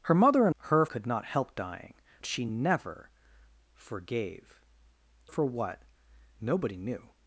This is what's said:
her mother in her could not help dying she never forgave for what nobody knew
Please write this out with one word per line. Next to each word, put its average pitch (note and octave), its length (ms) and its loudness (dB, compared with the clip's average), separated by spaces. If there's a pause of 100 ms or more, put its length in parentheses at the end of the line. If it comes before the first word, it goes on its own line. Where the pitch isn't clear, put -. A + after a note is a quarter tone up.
her E3 120 4
mother B3 320 6
in D#3+ 80 2
her D#3 300 4
could A2 200 -8
not A#2 200 -2
help - 300 -2
dying F2+ 380 -10 (320)
she - 220 -6
never A#2 680 -4 (600)
forgave G2 880 -8 (640)
for - 200 0
what A#2 380 -4 (580)
nobody A#2 360 -2
knew G#2+ 340 -8 (160)